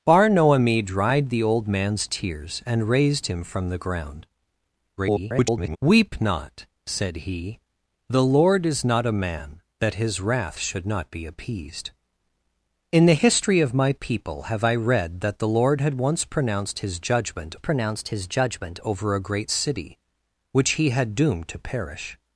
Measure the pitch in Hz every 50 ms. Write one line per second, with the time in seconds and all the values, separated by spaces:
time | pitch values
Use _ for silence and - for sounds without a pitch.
0 | _ 160 160 180 208 220 208 175 156 151 143 131 123 117 113 113 107 95 95 98
1 | 98 113 135 147 143 127 120 113 113 107 113 117 107 104 98 95 98 101 107 101
2 | - - - - - 92 80 76 73 82 - - - 120 117 113 110 104 123 135
3 | 147 143 147 143 - - 92 85 87 - - 95 92 90 90 87 - 92 90 85
4 | 78 71 71 78 - _ _ _ _ _ _ _ _ _ _ _ _ _ _ -
5 | 95 98 104 95 92 110 117 127 123 110 117 104 90 90 80 - 131 151 214 226
6 | 214 - - - 110 104 90 73 69 - _ - - _ _ _ _ - - -
7 | 104 92 82 82 - 98 92 85 85 98 120 _ _ _ _ _ _ _ _ _
8 | _ _ 120 131 131 131 135 143 165 185 196 196 165 165 147 - - 123 117 117
9 | 120 120 107 101 95 87 82 78 80 73 73 - _ _ _ _ 113 107 98 95
10 | 113 113 101 92 95 107 123 127 98 78 - - - - - 98 87 101 107 95
11 | 80 _ - 82 82 78 78 - - - 120 92 76 69 - - - - _ _
12 | _ _ _ _ _ _ _ _ _ _ _ _ _ _ _ _ _ _ - 165
13 | 165 175 165 - - 240 - - - - 196 175 156 120 113 135 135 139 135 _
14 | - - 123 104 _ - 78 71 - - 113 104 110 117 120 117 110 113 127 107
15 | 87 85 87 90 - 104 101 _ 113 107 110 113 120 135 151 143 139 156 139 123
16 | 123 139 165 170 - - - 160 135 117 101 101 101 - - - - 101 87 85
17 | - - 123 120 107 - - 87 82 80 - - - - 156 131 113 107 107 -
18 | - - 113 104 95 90 - 127 131 123 - - 95 85 87 - - 113 104 98
19 | 107 104 101 98 95 101 101 101 110 - - - - 147 139 98 80 - - _
20 | _ _ _ _ _ _ _ _ _ _ - 131 135 - - - 160 147 117 135
21 | 127 110 104 104 151 156 101 82 82 - - - - - - 123 92 73 92 -
22 | - - - _ _ _ _